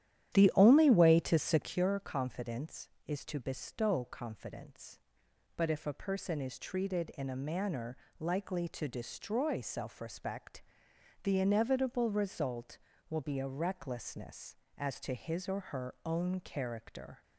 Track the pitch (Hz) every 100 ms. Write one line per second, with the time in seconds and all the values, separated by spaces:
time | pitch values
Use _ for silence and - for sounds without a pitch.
0 | _ _ _ - 196 - 208 294 311 185
1 | 165 165 - 160 - 156 - - 185 202
2 | - 147 127 - 117 117 156 - - _
3 | - 147 - 143 135 135 - - 214 147
4 | 120 - 120 110 107 113 113 - - -
5 | _ _ _ _ _ - 160 156 - -
6 | - 196 - 151 131 - - 190 190 180
7 | 165 - 135 131 143 175 202 139 117 120
8 | - _ 160 185 - 180 175 - 147 123
9 | 117 - - 220 311 180 - - 113 -
10 | 113 - 120 110 - - - _ _ _
11 | - _ 202 190 190 208 226 262 262 240
12 | 233 208 202 - 135 120 - - _ _
13 | _ 160 147 139 135 135 175 196 - 120
14 | - - - - - - _ - 139 -
15 | - 123 - 170 190 196 - 135 127 -
16 | 160 165 180 185 - 147 123 113 - -
17 | 131 135 _